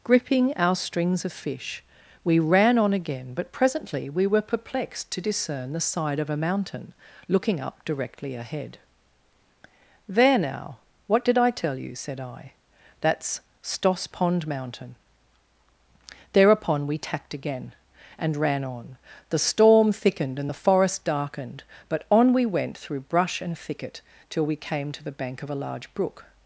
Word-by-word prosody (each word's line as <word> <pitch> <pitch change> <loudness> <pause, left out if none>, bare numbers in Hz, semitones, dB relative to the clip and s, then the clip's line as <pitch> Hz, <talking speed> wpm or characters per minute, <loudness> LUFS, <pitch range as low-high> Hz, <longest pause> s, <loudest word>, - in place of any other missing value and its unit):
Gripping 255 +2 +4
our 175 +1 +3
strings 180 0 -1
of 180 - -4
fish, - - -7 0.4
we 165 -1 +4
ran 195 +9 +6
on 205 -2 +4
again, 140 -10 -4
but 175 - -5
presently 260 - -1
we 185 +7 +1
were 215 +2 +3
perplexed 230 +4 -5
to 185 - -3
discern 155 -10 -3
the 165 - -4
side 155 -2 -1
of 155 0 -3
a 150 - -2
mountain 185 +5 -3 0.3
looking 195 -2 +1
up - - -9
directly 140 -2 -5
ahead. 125 +5 -9 1.3
"There, 250 +7 +6
now, - - -6 0.3
what 225 +3 +2
did 245 0 +3
I 245 0 +5
tell 160 - -4
you?" 125 - -10
said 135 0 -8
I. 130 -2 -12 0.5
"That's - - 0 0.2
Stoss 185 0 0
Pond 175 -3 -1
mountain." 130 -3 -8 1.4
Thereupon 195 -7 +6
we 150 +2 -2
tacked 145 0 -7
again, 140 -2 -7 0.4
and 155 -2 -2
ran 140 -2 +1
on. 125 0 -10 0.3
The 160 - 0
storm 220 +5 +7
thickened 170 -10 -1
and 140 0 -4
the 145 - -4
forest 190 +4 +3
darkened, 145 -4 -4 0.3
but 160 -1 -3
on 240 +4 +8
we 255 -1 +4
went 210 -7 -2
through 140 -2 -8
brush 175 +1 +1
and 170 -3 -6
thicket - - -10 0.3
till 160 - -1
we 155 0 -2
came 145 -1 -5
to 150 - -11
the - - -7
bank 130 -2 -8
of 140 - -9
a 145 - -4
large 65 - -7
brook. - - -5
165 Hz, 160 wpm, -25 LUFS, 140-200 Hz, 1.4 s, on